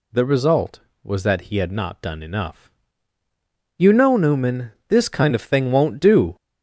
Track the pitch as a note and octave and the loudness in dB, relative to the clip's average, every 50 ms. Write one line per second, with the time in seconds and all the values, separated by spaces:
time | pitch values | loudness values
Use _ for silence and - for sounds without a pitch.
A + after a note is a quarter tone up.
0 | _ _ - A#2+ B2 C3 C#3+ B2+ B2+ D#3 E3 B2+ - - - - _ _ _ _ | _ _ -4 -2 0 0 0 0 2 0 0 0 -2 -6 -12 -20 _ _ _ _
1 | _ G#2 G2+ F#2+ F#2 G#2 G2 F#2 - - G#2 G2 F#2 F2 G2 A2 F#2+ E2+ - _ | _ -8 -8 -4 -2 -2 -2 -2 -4 -6 -4 -4 -4 -4 -6 -8 -8 -8 -10 _
2 | - E2+ D#2+ D#2+ D#2 D#2+ F2+ G#2+ F#2 - - _ _ _ _ _ _ _ _ _ | -12 -12 -10 -10 -12 -8 -8 -8 -8 -8 -10 _ _ _ _ _ _ _ _ _
3 | _ _ _ _ _ _ _ _ _ _ _ _ _ _ _ - F3+ G3 G#3 A#3 | _ _ _ _ _ _ _ _ _ _ _ _ _ _ _ 2 4 4 6 6
4 | C4+ C4+ B3+ A3 E3 D3 D3 C3+ B2+ B2 B2 B2 B2 A2+ _ _ _ _ - A#3+ | 4 4 2 2 2 0 0 0 -2 -4 -4 -6 -10 -14 _ _ _ _ 0 0
5 | A3+ - - - C#3+ D3+ C3+ - - _ C#3+ C3+ C3 B2 B2+ C3+ D3+ D3+ G#2 - | 0 -2 -4 -2 0 0 0 -2 -2 _ -2 -2 0 0 2 2 0 0 -2 2
6 | - G3+ A3 E3+ G2 E2+ F2 _ _ _ _ _ | 2 4 4 4 2 0 -6 _ _ _ _ _